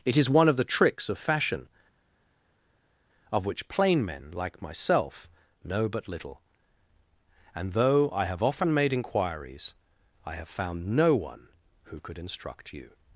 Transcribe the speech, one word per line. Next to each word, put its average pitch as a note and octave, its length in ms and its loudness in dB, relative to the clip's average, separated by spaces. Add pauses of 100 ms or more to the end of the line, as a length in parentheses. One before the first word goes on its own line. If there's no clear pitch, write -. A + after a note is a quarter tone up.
It B2 140 2
is C3+ 120 4
one D#3+ 200 8
of C3+ 80 2
the C3 60 2
tricks - 460 2
of G2+ 100 -4
fashion, C#3+ 500 -2 (1600)
of G2 160 0
which - 220 -6
plain F#3 360 2
men C#2+ 280 -8
like F2+ 300 -6
myself - 680 -2 (320)
know G2+ 260 -2
but G#2+ 200 -6
little; D#2 340 -12 (1120)
and F2+ 200 -6
though C#3 380 4
I G2 120 0
have F#2 180 -2
often D3+ 320 2
made C#3+ 180 2
inquiries, E2+ 840 -4 (500)
I D#2 100 -8
have D#2+ 140 -12
found F2 400 -6
no D3+ 260 4
one C#2 320 -4 (380)
who - 160 -14
could E2 180 -12
instruct - 540 -12
you. C2 240 -14 (200)